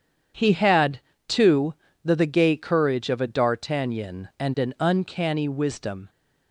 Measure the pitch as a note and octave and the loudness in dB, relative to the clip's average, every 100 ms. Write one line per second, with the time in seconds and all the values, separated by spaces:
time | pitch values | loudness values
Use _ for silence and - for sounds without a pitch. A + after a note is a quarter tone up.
0 | _ _ _ - A3 F3+ G3+ F3 D3 C3+ | _ _ _ 0 2 4 4 4 2 -2
1 | _ _ - - G#3 C#3+ D3 - _ _ | _ _ -6 4 4 4 0 -8 _ _
2 | D#3+ D#3+ D#3 D#3+ E3 D3+ - E3 D3 B2+ | -2 0 2 2 2 2 -2 0 2 -2
3 | A#2+ B2 B2+ A#2+ A#2+ A#2 - D3 B2+ A2+ | -2 -4 -2 0 0 0 -4 -4 -4 -6
4 | G2+ F2+ F#2+ _ C#3 C3+ B2+ - E3 F#3 | -8 -12 -14 _ -4 -2 -4 -2 0 0
5 | F#3 - E3 D3+ D3 C3+ D3 C#3 A2 G2 | -2 -6 -4 -2 -4 -2 -4 -4 -10 -10
6 | F#2+ _ _ _ _ | -16 _ _ _ _